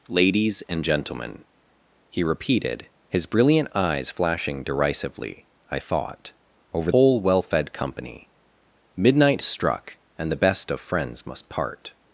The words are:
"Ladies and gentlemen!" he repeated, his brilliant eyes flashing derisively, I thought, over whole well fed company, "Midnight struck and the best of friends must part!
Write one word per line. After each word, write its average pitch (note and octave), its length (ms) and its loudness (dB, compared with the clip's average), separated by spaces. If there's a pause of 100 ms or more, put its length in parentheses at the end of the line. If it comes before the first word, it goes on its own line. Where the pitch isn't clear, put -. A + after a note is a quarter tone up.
"Ladies F#2+ 540 2
and E2 200 -4
gentlemen!" C2+ 600 -4 (640)
he - 140 -4
repeated, D#2+ 680 -2 (180)
his - 200 -2
brilliant C#3+ 480 4
eyes D#2+ 340 0
flashing E2 560 -2
derisively, C#2 800 -4 (240)
I C#2 80 -6
thought, - 540 -6 (400)
over E2+ 180 -2
whole B2+ 300 8
well F#2 220 4
fed D#2 300 0
company, B1+ 560 -8 (680)
"Midnight C3+ 460 4
struck - 540 -4 (220)
and D#2+ 120 -4
the D2+ 60 -2
best F#2+ 340 0
of C2+ 100 -4
friends C2+ 440 -6
must B1+ 240 -10
part! - 460 -8 (180)